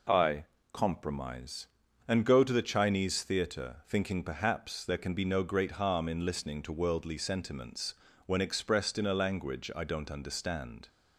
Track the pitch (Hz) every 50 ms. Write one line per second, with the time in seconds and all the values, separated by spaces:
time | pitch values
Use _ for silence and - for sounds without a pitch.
0 | _ - 101 92 85 78 73 73 76 _ _ _ _ _ - - 110 98 82 -
1 | - 80 71 69 65 62 62 64 64 65 - - - _ _ _ _ _ _ _
2 | _ - 117 113 110 127 131 131 135 135 123 120 113 - - 107 101 104 98 98
3 | 95 92 - - - - 95 92 87 - - - 64 62 64 69 - - - 104
4 | 95 - 104 90 87 - 80 - 110 110 104 - - - - - - - 90 87
5 | - 95 90 95 95 92 95 95 95 82 98 95 95 87 85 92 101 98 92 85
6 | 82 82 82 85 87 90 87 - - 76 73 76 76 - 78 78 87 87 82 82
7 | - 80 80 73 - - 95 92 85 - 76 65 62 58 - - - - - _
8 | - - - _ _ - 92 92 95 87 - - - - 110 104 98 - - 113
9 | 104 101 95 95 95 95 98 87 76 67 65 62 - - - 82 85 73 80 78
10 | 73 - 76 71 69 71 - - - 90 85 76 65 60 57 - - - _ _
11 | _ _ _